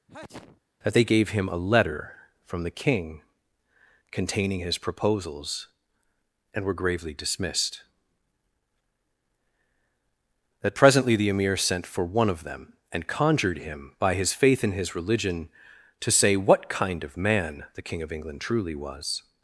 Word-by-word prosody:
That - - -2
they 120 - +7
gave 110 -3 +3
him 95 -2 -2
a 85 - -5
letter 90 -5 +1 0.3
from 85 - -7
the 85 - -4
King 85 - -2 0.9
containing 100 0 -2
his 85 -2 -2
proposals, 95 -9 -4 0.8
and 100 -3 -6
were 100 - -1
gravely 90 -4 -3
dismissed. - - -2 2.8
That - - -1
presently 135 -4 +7
the 105 -1 +1
Emir 95 0 +1
sent 90 -1 +1
for - - -4
one 110 +6 +1
of 85 -4 -3
them, 70 -4 -13 0.2
and 85 -2 -5
conjured 145 - +1
him, 70 -2 -12
by 95 -3 +2
his 95 -2 +1
faith 135 -2 +4
in 105 - +1
his 95 -2 -5
religion, 90 -3 -2 0.5
to - - -3
say 100 -1 +7
what 95 0 +4
kind 90 -5 -3
of - - -12
man 90 -6 -1
the - - -12
King 85 - -7
of 80 - -9
England 75 -2 -10
truly 110 -9 -2
was? 70 -1 -6
95 Hz, 140 wpm, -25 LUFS, 80-105 Hz, 2.8 s, they